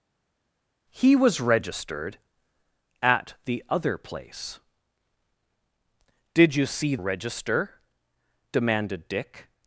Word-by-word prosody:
"He 265 +2 +6
was 250 - +4
registered 115 -2 -1 0.8
at 125 0 +3
the 120 -1 -4
other - - -1
place." - - -12 1.7
"Did 165 -3 +7
you 140 - +3
see 145 +1 -2
register?" 95 +2 -4 0.7
demanded 105 -7 -1
Dick. - - -8
125 Hz, 80 wpm, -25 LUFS, 110-155 Hz, 1.7 s, Did